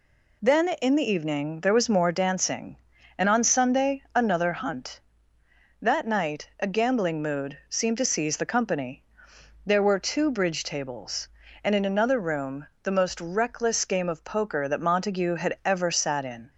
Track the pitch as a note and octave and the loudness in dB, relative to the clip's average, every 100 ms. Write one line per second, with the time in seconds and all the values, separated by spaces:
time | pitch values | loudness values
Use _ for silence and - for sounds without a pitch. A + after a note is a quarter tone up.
0 | _ _ _ _ G#3+ D4+ F4 - B3 D4 | _ _ _ _ 4 4 4 0 2 2
1 | A3+ F#3 D3+ D3 D3 D#3+ F#3+ A3+ A#3 G3 | 2 0 0 -2 -4 -2 2 2 4 2
2 | F3 E3+ F#3 F#3 - C3+ - - _ _ | 2 2 0 0 -4 -4 -10 -18 _ _
3 | - - F#3+ A3+ A#3 B3+ B3+ B3+ C4+ C#4 | -20 -2 2 2 2 2 4 2 0 -2
4 | _ A#3 A3+ E3+ F3 E3 - B3+ - - | _ 0 2 2 0 -2 -6 -8 -12 -18
5 | _ _ _ _ _ _ _ _ G3+ D#4 | _ _ _ _ _ _ _ _ 0 2
6 | A3+ G#3 D#3+ D3 - - G3+ G3 A#3 B3+ | 2 0 0 -4 -12 -6 -2 2 2 2
7 | F3+ D#3+ D3+ C#3+ C#3 C#3 _ - A3+ A3+ | 0 0 -2 -2 -4 -10 _ -2 -2 0
8 | B3+ - D3+ - - B3 A3+ D#3 B2+ C#3 | 0 0 -2 -2 -2 -2 0 -2 -4 -12
9 | _ _ - - - - - G#3 G3+ G3 | _ _ -20 -20 -20 -14 0 4 4 2
10 | - - D4+ A3+ F3+ D#3 - D3 C3+ A#2+ | 0 0 0 2 0 0 -6 -6 -6 -10
11 | - - - - - - G3+ G#3 G3 G3 | -8 -8 -10 -20 -20 -6 0 0 2 2
12 | A#3 C4 E3 D3+ C3+ C3+ D3 _ G3 F#3+ | 2 2 0 -2 -4 -8 -12 _ -2 0
13 | F#3 - E3+ G3 A#3+ - A#3 G#3+ - F#3 | 0 -2 -4 -2 -2 0 -2 -2 -2 -2
14 | F3+ D#3+ - G#3+ G#3+ D3+ C#3 C#3 E3+ F3+ | -2 -4 -4 -4 -2 -2 -2 0 2 2
15 | G3 F#3 F3 E3+ E3+ - F#3 F#3+ F3+ - | 0 -2 -2 0 -2 -2 -2 0 0 0
16 | D#3+ D3 C3 A#2+ A#2 | 0 -2 -4 -10 -16